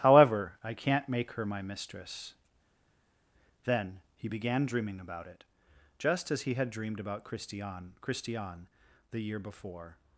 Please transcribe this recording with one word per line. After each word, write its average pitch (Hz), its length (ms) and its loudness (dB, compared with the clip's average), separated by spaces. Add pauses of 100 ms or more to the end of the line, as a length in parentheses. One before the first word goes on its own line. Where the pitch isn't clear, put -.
However, 127 520 10 (100)
I 113 100 -6
can't 139 340 0
make 120 260 -2
her 113 120 -4
my 101 160 -4
mistress." - 720 -12 (1300)
Then, 98 380 -2 (160)
he - 100 -10
began 120 400 0
dreaming 107 340 -4
about 85 280 -12
it, 90 160 -20 (560)
just 165 320 0
as 139 100 -2
he 127 140 -2
had 123 160 -2
dreamed 110 260 -6
about 104 240 -6
Christiane 98 720 -10 (100)
Christiane, 101 640 -6 (460)
the 113 100 -4
year 107 160 -4
before. 87 600 -12 (200)